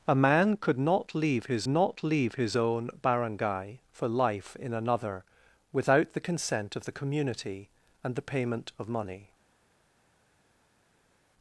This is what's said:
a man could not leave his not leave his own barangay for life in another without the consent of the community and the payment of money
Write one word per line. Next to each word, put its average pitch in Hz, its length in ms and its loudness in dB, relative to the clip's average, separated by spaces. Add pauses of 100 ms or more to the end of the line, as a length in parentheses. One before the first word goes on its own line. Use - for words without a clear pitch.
a 151 80 4
man 156 420 6
could 127 220 0
not 165 340 2
leave 151 320 0
his 117 220 -2
not 165 340 2
leave 151 320 2
his 117 220 0
own 117 340 0 (140)
barangay 107 760 -2 (160)
for - 140 -4
life 113 480 0
in 123 180 -6
another 110 500 -2 (480)
without 139 420 4
the - 60 -4
consent 120 560 -4
of 120 100 -8
the 123 60 -8
community 123 800 -4 (340)
and 123 120 -4
the 143 80 -4
payment 120 560 -4
of 110 100 -8
money 101 400 -6 (2000)